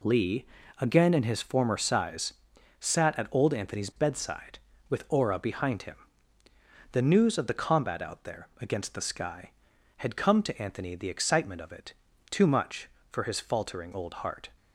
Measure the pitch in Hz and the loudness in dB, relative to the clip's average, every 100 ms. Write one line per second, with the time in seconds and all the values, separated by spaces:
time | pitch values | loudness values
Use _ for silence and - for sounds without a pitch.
0 | 104 120 90 117 - - - - 120 160 | 4 4 2 -2 -6 -20 -20 -4 4 6
1 | 175 165 110 110 - 131 120 98 - 117 | 6 4 2 -2 0 0 2 0 0 0
2 | 82 82 - - _ - - _ - - | 0 -6 -8 -10 _ -20 -20 _ -2 2
3 | 160 151 107 127 151 131 95 104 98 - | 2 2 -2 2 2 2 -4 -6 -8 -2
4 | 151 131 - - - - _ _ _ 131 | -2 0 -8 -8 -12 -20 _ _ _ -6
5 | - 147 117 92 113 - 139 104 - - | 0 0 2 0 -4 -4 -4 -4 -10 -16
6 | - _ _ _ _ _ _ - - 131 | -20 _ _ _ _ _ _ -20 -4 2
7 | 131 190 226 214 123 - - 160 107 85 | 6 6 6 2 -2 -4 2 2 2 -6
8 | 82 82 - - - _ 110 107 - - | -8 -10 -12 -14 -16 _ -4 -4 -4 -8
9 | - - 87 87 90 _ _ _ _ _ | -8 -6 -8 -8 -18 _ _ _ _ _
10 | 123 - - 214 202 - 101 - 92 90 | -8 0 4 4 2 -6 -8 -6 -8 -6
11 | 95 87 - 160 101 87 80 85 - - | -8 -4 2 2 0 -10 -12 -16 -18 -20
12 | _ _ _ - 190 131 - - - _ | _ _ _ 4 6 6 0 -10 -14 _
13 | _ - 113 101 - 117 98 92 85 95 | _ -6 -4 -6 -2 -4 -2 -8 -8 -8
14 | 85 - 90 - - _ _ | -8 -6 -8 -8 -16 _ _